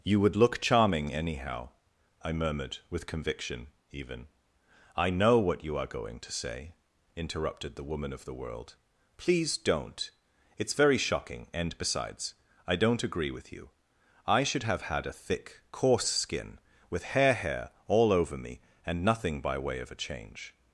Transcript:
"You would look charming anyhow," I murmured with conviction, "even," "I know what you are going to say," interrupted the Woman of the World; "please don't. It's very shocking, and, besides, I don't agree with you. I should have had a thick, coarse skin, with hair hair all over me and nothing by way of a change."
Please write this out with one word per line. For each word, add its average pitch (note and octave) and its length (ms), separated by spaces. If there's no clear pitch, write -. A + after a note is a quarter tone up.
"You G2+ 160
would G2+ 160
look A#2 280
charming F2+ 500
anyhow," C2+ 560
I E2 100
murmured D2+ 460
with - 180
conviction, D2 600
"even," B1+ 360
"I F2+ 140
know G#2+ 280
what F2 240
you D2+ 140
are C2+ 100
going A1+ 340
to - 120
say," C2 420
interrupted D#2 600
the C#2+ 80
Woman C#2+ 300
of B1+ 100
the C#2+ 80
World; A#1+ 440
"please E3 400
don't. - 520
It's - 240
very C#3+ 160
shocking, B1+ 560
and, E2+ 240
besides, - 560
I F2+ 100
don't A2+ 280
agree D#2+ 260
with B1+ 220
you. - 200
I A2+ 160
should C#3 200
have G#2 200
had C#2+ 240
a C2+ 140
thick, - 400
coarse - 380
skin, G#1+ 520
with - 240
hair C3+ 220
hair D2 360
all A2 240
over E2 280
me B1 240
and E2+ 180
nothing F2+ 380
by C#2 160
way C2 220
of B1 120
a C2+ 80
change." - 540